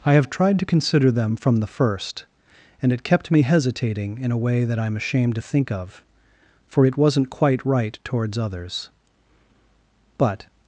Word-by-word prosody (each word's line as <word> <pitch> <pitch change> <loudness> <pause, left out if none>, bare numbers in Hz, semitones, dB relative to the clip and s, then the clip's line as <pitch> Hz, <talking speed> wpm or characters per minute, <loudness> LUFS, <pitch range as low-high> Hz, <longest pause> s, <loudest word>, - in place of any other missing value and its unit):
I 145 - +4
have 145 -3 +5
tried 190 +1 +3
to 190 - -2
consider 155 -6 +3
them 115 -2 0
from 120 0 +1
the 110 -1 -1
first, 100 -4 -3 0.6
and 125 -1 +2
it 125 0 -4
kept 175 -1 +1
me 155 - +7
hesitating 120 -8 0
in 125 -2 -3
a 120 - 0
way 120 +1 0
that 115 -1 -2
I'm 110 -1 -2
ashamed 120 +2 0
to 115 - -4
think 135 -1 -1
of; 95 0 -9 0.7
for 140 -3 +4
it 130 - 0
wasn't 145 -3 +3
quite 135 -5 +1
right 125 -5 -1
towards 115 -3 -3
others. 95 -5 -6 1.3
But - - -1
125 Hz, 175 wpm, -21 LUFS, 110-140 Hz, 1.3 s, me